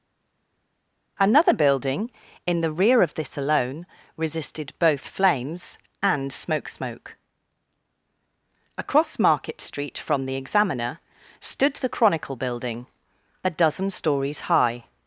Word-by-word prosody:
Another 225 - +6
building 140 - +1 0.3
in 175 -1 +1
the 165 -1 0
rear 215 +10 +5
of 170 - +1
this 155 -4 -4
alone 145 +2 0 0.3
resisted 160 -2 -4
both 160 -5 +3
flames 170 -1 0 0.2
and 140 -9 +1
smoke - - 0
smoke. - - -7 1.6
Across - - +2
Market - - +2
Street 145 0 -2
from 140 -4 -1
the 130 0 -3
Examiner 135 - 0 0.4
stood 275 +1 +1
the 255 - -2
Chronicle 165 - +1
building, 120 -1 -4 0.6
a 185 - +2
dozen 170 +3 +1
stories 145 -5 -1
high. 120 0 +2
155 Hz, 110 wpm, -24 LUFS, 135-180 Hz, 1.6 s, Another